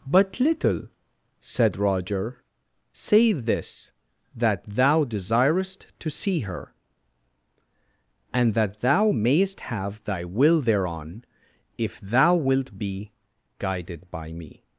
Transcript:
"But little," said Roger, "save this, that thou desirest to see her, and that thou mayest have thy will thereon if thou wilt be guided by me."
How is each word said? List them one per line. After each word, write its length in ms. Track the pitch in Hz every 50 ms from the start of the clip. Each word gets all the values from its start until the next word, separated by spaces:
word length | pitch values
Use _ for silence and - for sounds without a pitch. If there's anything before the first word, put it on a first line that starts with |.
| _
"But 340 | 135 147 190 196 196 - -
little," 480 | 254 311 320 - - 113 92 85 - - _ _ _ _ _ _ _ _ _ _
said 360 | - - - - 120 107 -
Roger, 680 | 98 101 98 95 95 92 92 101 95 98 120 131 _ _ _ _ _ _ _ _ _ _ _
"save 540 | _ - - - 208 220 233 226 196 139 113
this, 460 | 113 104 87 - - - - - - _ _ _ _ _ _ _ _ _
that 280 | 117 120 110 104 95 -
thou 380 | 107 101 120 127 139 151 165 151
desirest 840 | 120 107 101 90 - 113 120 131 143 165 185 190 - - _ - - _ _
to 100 | - 156
see 320 | - - - 202 190 160
her, 320 | 107 95 87 73 - - _ _ _ _ _ _ _ _ _ _ _ _ _ _ _ _ _ _ _ _ _ _ _ _ _ _ _ _ _ _ _ _ -
and 200 | 123 123 117 101
that 260 | 113 110 101 101 _
thou 320 | - 123 147 185 214 220
mayest 520 | 175 113 104 120 139 165 196 190 - -
have 420 | - - 107 101 95 101 107 107 _
thy 200 | - 98 90 87
will 380 | 87 92 107 139 160 170 160
thereon 600 | 127 113 107 101 92 87 82 80 76 78 90 113 _ _ _ _ _ _ _ _ _ _ _
if 220 | - 117 101 - -
thou 360 | 101 98 110 127 147 170 180
wilt 420 | 170 143 131 135 135 131 - 98
be 340 | 95 104 98 95 95 104 - _ _ _ _ _ _ _ _ _
guided 520 | _ - 95 95 92 82 - 87 80 - _
by 220 | - 82 80 80
me." 320 | 82 85 82 76 - - _ _ _